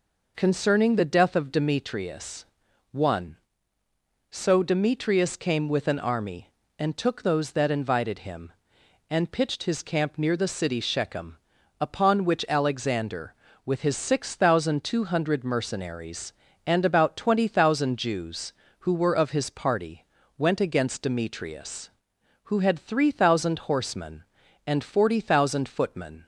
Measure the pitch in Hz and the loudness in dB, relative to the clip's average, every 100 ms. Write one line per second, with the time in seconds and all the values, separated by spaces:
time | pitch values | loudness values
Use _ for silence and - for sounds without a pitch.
0 | _ _ _ - 185 180 208 208 226 220 | _ _ _ 0 0 2 2 4 4 4
1 | 156 175 180 - 139 156 147 143 - 110 | 4 4 4 2 0 0 0 0 -2 -6
2 | 87 71 - - - _ _ _ _ 131 | -6 -10 -14 -14 -18 _ _ _ _ 0
3 | 147 104 87 80 _ _ _ _ _ _ | 0 0 -4 -16 _ _ _ _ _ _
4 | _ _ _ - - 185 185 185 208 254 | _ _ _ -6 2 2 4 2 2 0
5 | - 190 180 - 185 156 151 147 151 147 | 0 2 2 -2 0 0 2 0 0 -2
6 | 120 120 101 87 - _ _ - 156 156 | -2 -2 -4 -10 -16 _ _ -6 -4 0
7 | 247 233 196 156 151 156 147 143 131 123 | -2 -2 0 0 0 0 0 0 0 0
8 | 113 101 101 85 85 _ _ _ _ _ | 0 -6 -10 -12 -14 _ _ _ _ _
9 | _ 160 170 - 262 - - 156 - 156 | _ -2 -2 -2 -4 -2 -4 -6 -4 -2
10 | 151 - 151 170 - - 151 123 - 131 | -2 0 -2 0 -2 -2 -2 -2 -2 -4
11 | 113 92 85 82 _ _ _ _ 147 - | -4 -6 -12 -18 _ _ _ _ -8 2
12 | 196 202 175 165 - 151 143 131 135 120 | 2 4 2 0 0 0 0 0 -2 -2
13 | 110 90 78 _ _ _ - 135 147 131 | -2 -8 -12 _ _ _ -6 -2 -2 -2
14 | - 262 - - 180 165 156 147 - 233 | -2 -2 -2 2 4 4 2 -2 -2 -4
15 | 190 170 156 147 123 120 - 101 90 85 | 0 -2 0 -2 0 -2 -2 -6 -6 -8
16 | 82 85 - _ _ _ - 175 180 165 | -10 -12 -14 _ _ _ 0 2 4 4
17 | 160 - 233 226 226 - 156 151 135 123 | 2 0 0 2 2 4 4 2 -2 -2
18 | 120 98 82 85 - _ _ _ - 170 | -4 -4 -6 -10 -14 _ _ _ -2 2
19 | 175 156 151 151 131 - 139 113 85 82 | 2 2 0 0 -4 -4 -2 -2 -4 -14
20 | _ _ _ - 156 190 185 147 131 - | _ _ _ -2 0 2 0 2 0 -2
21 | 135 123 113 - 82 76 - - - _ | -2 -2 -4 -6 -10 -10 -14 -14 -16 _
22 | _ _ _ _ - 208 190 170 - 226 | _ _ _ _ -4 0 2 0 -2 2
23 | 294 - 180 165 165 160 - 139 - 95 | 2 4 4 4 2 -2 0 -2 -2 -8
24 | 80 80 - _ _ _ - 147 - 202 | -10 -14 -20 _ _ _ -2 -2 0 2
25 | 214 226 - 151 143 139 131 - 131 - | 4 2 4 4 4 0 -4 -2 -4 -4
26 | 82 80 | -12 -14